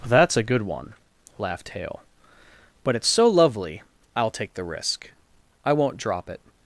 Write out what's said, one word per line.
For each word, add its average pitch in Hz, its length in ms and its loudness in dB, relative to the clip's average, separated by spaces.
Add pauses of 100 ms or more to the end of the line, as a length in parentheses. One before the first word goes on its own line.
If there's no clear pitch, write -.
"That's 123 320 4
a 117 60 2
good 120 200 0
one," 82 320 -8 (420)
laughed 92 320 -8
Hale, - 340 -10 (800)
"but 127 120 0
it's 113 120 -2
so 233 200 4
lovely 117 540 2 (340)
I'll 113 160 0
take - 240 -10
the 92 80 -6
risk. - 440 -8 (580)
I 139 80 2
won't 143 240 0
drop 90 320 -4
it." - 120 -14 (240)